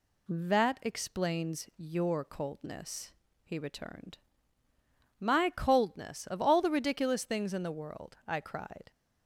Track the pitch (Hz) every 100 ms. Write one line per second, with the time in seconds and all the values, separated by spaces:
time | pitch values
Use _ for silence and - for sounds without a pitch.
0 | _ _ - 170 175 202 233 269 226 -
1 | - 190 175 165 165 156 - - 160 170
2 | 175 160 139 - 139 - - - - -
3 | - _ _ _ _ 160 147 - - -
4 | - - _ _ _ _ _ _ _ _
5 | _ _ 202 285 359 - - 262 208 -
6 | - - - 185 269 330 359 302 285 269
7 | 262 247 - 214 202 185 175 156 151 -
8 | - - - 160 - - - - - _
9 | _ _